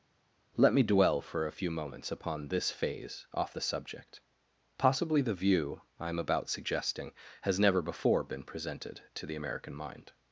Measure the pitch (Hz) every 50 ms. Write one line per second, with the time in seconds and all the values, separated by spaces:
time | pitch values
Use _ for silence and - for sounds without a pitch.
0 | _ _ _ _ _ _ _ _ _ _ _ 120 123 120 107 135 120 101 104 95
1 | 95 85 76 71 - - - 82 78 76 - - 92 85 82 80 76 71 62 58
2 | 73 - 82 - - 87 78 76 73 71 90 92 - - - - - 76 71 -
3 | - - - - - _ - - - - - - - - - - - - - -
4 | - _ - - _ _ _ _ _ _ _ _ _ _ _ - - 131 135 -
5 | 175 160 156 147 131 120 101 87 95 98 95 87 76 71 - - _ _ _ _
6 | 87 85 85 82 80 80 85 76 - - - - 78 - 85 80 - - - -
7 | 71 69 _ - - - - - - 101 92 95 104 101 92 92 76 76 78 -
8 | - 123 104 82 69 67 67 67 67 - - 82 76 82 73 - - - - -
9 | - _ _ - - 78 78 78 76 69 58 - - - 71 73 76 73 - -
10 | - - _ _ _ _